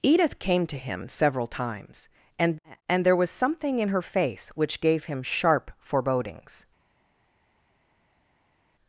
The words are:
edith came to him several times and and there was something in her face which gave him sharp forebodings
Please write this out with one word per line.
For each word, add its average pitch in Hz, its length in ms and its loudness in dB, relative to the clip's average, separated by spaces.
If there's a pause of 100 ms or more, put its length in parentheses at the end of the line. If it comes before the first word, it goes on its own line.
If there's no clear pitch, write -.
edith 320 360 4
came 180 280 2
to 143 100 -6
him 98 300 -8
several 131 400 0
times - 600 -8 (300)
and 165 200 0 (300)
and 180 160 0
there 180 100 8
was 175 140 2
something 277 480 0
in 214 120 0
her 196 120 0
face - 480 -2
which - 320 -2
gave 160 240 2
him 135 160 -6
sharp 151 560 0
forebodings 127 880 -4 (2250)